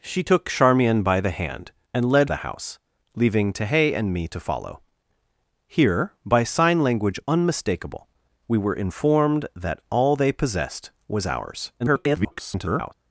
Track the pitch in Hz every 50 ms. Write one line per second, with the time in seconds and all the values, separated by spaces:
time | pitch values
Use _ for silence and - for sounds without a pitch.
0 | - - - 185 180 - 185 170 _ - - - 135 127 127 131 127 117 113 110
1 | 98 98 92 95 95 95 85 - 87 71 65 57 - - _ _ _ _ - 123
2 | 120 123 135 143 143 - 76 - - 65 - - - - - _ _ _ _ _
3 | _ _ _ 113 117 117 98 110 101 101 95 - 113 101 143 160 156 151 - 104
4 | 110 98 90 87 82 82 - 87 - - 76 58 50 50 50 - _ _ _ _
5 | _ _ _ _ _ _ _ _ _ _ _ _ _ _ - - 147 104 87 92
6 | 160 208 _ _ _ 101 120 120 117 - - - 165 170 175 170 147 127 120 110
7 | 101 101 95 - _ - 156 170 175 175 151 - - 107 90 - - 73 - -
8 | - _ _ _ _ _ _ _ _ - 117 107 98 104 87 - 101 92 - -
9 | - 151 151 151 147 151 151 151 - - _ 90 87 85 76 - _ _ 110 120
10 | 127 143 147 139 139 139 135 - 143 127 101 87 71 65 - - - - _ _
11 | _ - 104 107 92 - 65 62 - - - - - - _ _ 120 131 143 135
12 | _ 147 147 - 98 - _ - - - - 92 - 85 98 147 58 - - _
13 | _ _